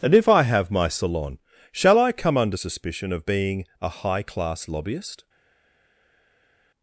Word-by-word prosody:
"And - - +5
if 225 0 +7
I 215 -7 +8
have 100 -7 0
my 90 -4 +1
salon, 80 -6 -4 0.3
shall 200 +4 +6
I 250 +1 +4
come 165 - 0
under 105 -6 0
suspicion 90 0 -7
of 85 -2 -6
being 95 -1 -2 0.2
a - - -4
high 100 0 -4
class 80 -2 -6
lobbyist?" 75 -2 -8
95 Hz, 150 wpm, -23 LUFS, 85-120 Hz, 0.3 s, I